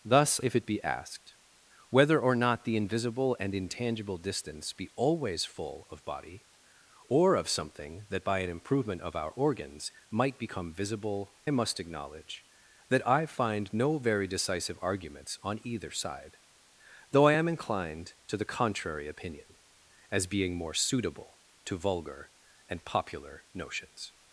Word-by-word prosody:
Thus 145 +6 +7
if 125 -2 0
it 120 - +3
be 105 -2 -2
asked, - - -5 0.5
whether 145 +5 +8
or 130 0 +4
not 120 -1 +3
the 115 -2 +1
invisible 115 +4 0
and 95 0 -3
intangible 100 +1 -3
distance 75 -4 -5
be 95 - -9
always 160 -1 +1
full - - -10
of - - -16
body, - - -10 0.6
or 175 +8 +7
of - - 0
something 75 +6 -3
that 95 - -3
by 95 -1 +1
an 90 -1 -2
improvement 95 +2 -1
of - - -7
our 75 0 -3
organs 110 - -1 0.2
might 125 +4 +1
become 95 -8 -7
visible 100 +1 -5
must 115 -9 +1
acknowledge, 85 -5 -10 0.4
that 130 -1 +4
I 145 +6 +6
find 110 -8 -2
no 140 +8 +3
very 105 -7 +2
decisive 95 -1 -1
arguments 90 -6 -5
on 100 +3 -4
either 115 -6 -6
side; - - -6 0.7
though 140 +1 +9
I 150 - +10
am 160 +2 +5
inclined 90 - -4 0.2
to - - -2
the - - -2
contrary 75 -1 -2
opinion, 75 - -12 0.5
as 100 -2 +2
being 95 -2 0
more 85 -2 -6
suitable - - 0 0.3
to 100 - -4
vulgar 90 -3 -4 0.4
and - - -8
popular - - -4
notions. - - -8
105 Hz, 150 wpm, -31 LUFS, 90-125 Hz, 0.7 s, I